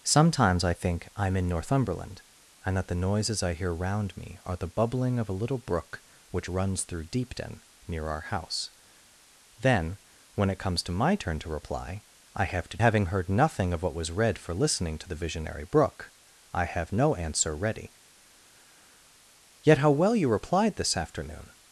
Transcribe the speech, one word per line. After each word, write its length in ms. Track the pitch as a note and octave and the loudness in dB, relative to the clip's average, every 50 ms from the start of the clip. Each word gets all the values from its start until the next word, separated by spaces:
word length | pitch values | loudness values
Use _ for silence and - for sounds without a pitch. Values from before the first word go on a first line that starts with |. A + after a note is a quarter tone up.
| _ | _
Sometimes 600 | - - D3 D#3 E3+ D#3 - A#2+ F#2+ F2+ F2 F#2 | 4 6 8 6 6 6 6 4 4 6 4 2
I 100 | F2 F2 | 2 0
think 360 | - - F#2 F2 E2+ - - - | 2 0 -2 -2 -2 -6 -10 -4
I 120 | - G2+ | -2 0
am 100 | F#2+ F#2 | 0 2
in 100 | F#2+ F2+ | 2 2
Northumberland, 760 | F2+ F2+ E2 - - C#3 C3+ B2 G2 E2+ F2+ F2 - G2 - - - - - - - - - - | 0 0 -2 0 0 2 2 2 0 -2 -6 -6 -12 -14 -18 -18 -20 -20 -20 -20 -20 -20 -8 -4
and 100 | F#2+ F#2+ | -2 -2
that 120 | F#2+ F2+ | -2 -2
the 80 | - F2+ | -2 -2
noises 480 | F2 F#2 F#2+ G2+ G#2+ G#2 - A2 F#2+ G2 | 0 0 2 2 0 0 0 -2 -2 -2
I 100 | F2 E2+ | -2 -2
hear 200 | D#2+ F#2 F2+ E2+ | -2 -2 -2 -2
round 440 | E2 F2+ F#2 G2+ G#2+ G#2 F#2+ - | -2 -2 -2 -2 -2 -2 -4 -6
me 220 | - D#2+ D#2+ F2 - - | -10 -12 -12 -14 -12 -8
are 100 | F2+ F2+ | -8 -6
the 120 | - F#2+ | -4 -6
bubbling 520 | E2+ - - A2+ A#2 B2 B2+ B2+ B2+ B2 A#2+ | -6 0 0 0 0 0 0 0 0 0 -2
of 100 | A2 G2+ | -2 -2
a 100 | F#2+ F#2+ | -4 -4
little 200 | A2+ A#2+ C#3 B2 | -2 -4 -4 -6
brook 420 | - - F2+ E2 - - - - - - - - - - | -2 -2 -2 -2 -2 -6 -16 -16 -16 -20 -20 -20 -14 -6
which 180 | - F2+ - | -6 -6 -4
runs 360 | - F2+ F#2 F#2+ F#2+ F#2+ - - | -2 -2 0 0 0 -2 -2 -4
through 220 | - F2+ E2 D#2+ | -6 -8 -8 -8
Deepden, 560 | E2 - B2+ B2 - - - - - - - - - - - - | -4 -4 -4 -4 -4 -8 -10 -10 -10 -12 -14 -18 -20 -20 -18 -10
near 200 | - F2 D#2+ D#2 | -6 -6 -4 -4
our 140 | D#2 D#2 D2+ | -4 -4 -6
house; 500 | - - A2 E2+ D#2+ - - - - - - - - - - - - - - - - - - - - - - - | -4 -6 -6 -6 -6 -6 -6 -8 -8 -8 -14 -20 -20 -20 -20 -20 -20 -20 -20 -20 -20 -20 -20 -20 -20 -20 -16 0
then, 380 | - C3 B2 F#2 D#2+ D#2+ G2 - - - - - - - - | 2 4 4 4 0 -2 -6 -10 -14 -20 -20 -20 -20 -8 0
when 140 | - G2+ G2 | 2 2 2
it 100 | F#2+ - | 2 0
comes 220 | - F#2+ F2 E2+ - | -2 -2 -2 -2 -2
to 100 | - F2 | -4 -2
my 220 | F#2 B2 E3+ G#3 | 0 2 2 2
turn 220 | G3 - F2+ D#2+ D2+ | 0 0 -4 -4 -4
to 100 | - D#2+ | -4 -6
reply, 540 | D#2 D2 - - C#2+ B1+ B1 - F#2+ G#2+ - - - - - - - | -6 -8 -6 -6 -8 -6 -6 -8 -10 -12 -14 -18 -20 -20 -20 -12 -2
I 120 | - G2 | -2 -2
have 240 | - - F2+ - - | 0 -2 -4 -6 -6
to 80 | - F#2+ | -2 2
having 240 | A2+ A#2 G#2+ G#2+ G2+ | 4 4 6 4 2
heard 240 | E2+ G2+ G2 E2+ - | 2 0 -2 0 2
nothing 420 | G2 G#2 C#3+ D#3+ - - G2 F2+ | 2 2 2 2 2 -2 0 0
of 100 | F2 E2 | 0 0
what 120 | F#2 E2+ C2+ | -2 -4 -2
was 180 | E2+ E2 D#2+ | -4 -6 -4
read 260 | E2 G2 A2+ A2+ F#2 | 0 0 0 0 0
for 160 | - - - E2+ | -2 -6 -8 -2
listening 440 | F#2+ C#3 D3+ - - F#2 D#2+ D#2 | 0 0 0 0 -2 -2 -4 -4
to 100 | D#2 - | -8 -8
the 80 | - E2+ | -10 -8
visionary 480 | D#2 E2+ E2 - E2 D#2 E2 D#2+ D2+ D2+ | -6 -6 -6 -4 -6 -8 -8 -8 -12 -10
brook, 480 | - - D3+ C#3 - - - - - - - - - - - - - | 0 2 2 2 2 0 -10 -18 -18 -20 -20 -20 -20 -20 -20 -16 -6
I 140 | - F2 F2 | -2 -2 -2
have 260 | - - F2 E2+ - | -2 -2 -4 -4 -2
no 240 | F2+ G#2 C#3 D#3+ C3+ | 0 2 2 2 2
answer 400 | F2+ E2 D#2+ D2+ - - D#2+ D2+ | 0 -4 -4 -2 -2 -2 -2 -2
ready." 380 | D2+ G2 A2+ G#2 - - - - - - - - - - - - - - - - - - - - - - - - - - - - - - - - - - - - - | -2 -2 -4 -4 -4 -12 -16 -20 -20 -20 -20 -20 -20 -20 -20 -20 -20 -20 -20 -20 -20 -20 -20 -20 -20 -20 -20 -20 -20 -20 -20 -20 -20 -20 -20 -20 -20 -20 -20 -20 2
"Yet 160 | - D3 D#3 | 6 6 6
how 140 | C3+ C#3+ D3+ | 8 8 4
well 220 | C#3+ C#3+ F3 G#3 A#3+ | 4 6 4 2 4
you 140 | A3+ D#3+ | 2 4
replied 480 | B2 G#2+ F#2+ - - F3 F#3+ A3 A3 - | 2 2 2 2 2 2 2 2 2 0
this 220 | - E2+ - - | 0 -2 -2 0
afternoon." 560 | F#2+ D#2 - - - C#2+ - - - - - - - - - | -2 -4 -4 -6 -10 -8 -8 -10 -14 -16 -20 -20 -20 -20 -20